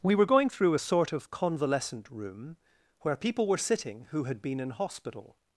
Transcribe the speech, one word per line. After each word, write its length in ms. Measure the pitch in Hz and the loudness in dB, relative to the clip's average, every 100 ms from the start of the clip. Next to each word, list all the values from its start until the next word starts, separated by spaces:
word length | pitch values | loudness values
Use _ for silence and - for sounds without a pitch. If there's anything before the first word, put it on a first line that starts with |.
We 120 | 185 | 4
were 100 | 202 | 4
going 260 | 202 269 269 | 6 6 4
through 260 | - 185 | 2 4
a 40 | 151 | 4
sort 340 | - 175 160 | 2 2 2
of 200 | 151 - | -2 -8
convalescent 760 | - 180 160 143 139 - 120 101 | -2 -2 0 0 0 -2 -10 -12
room, 460 | 113 101 98 139 165 _ _ _ _ | -10 -10 -10 -16 -18 _ _ _ _
where 160 | 156 143 | -4 -2
people 320 | 226 240 208 | -2 0 0
were 100 | 190 | 0
sitting 480 | - 147 120 107 123 | 0 -2 -2 -12 -6
who 140 | 156 | -4
had 180 | 131 120 | -4 -4
been 180 | 135 135 | -4 -4
in 100 | 131 | -6
hospital. 680 | 120 196 - 120 117 107 _ _ | -4 -6 -6 -12 -12 -18 _ _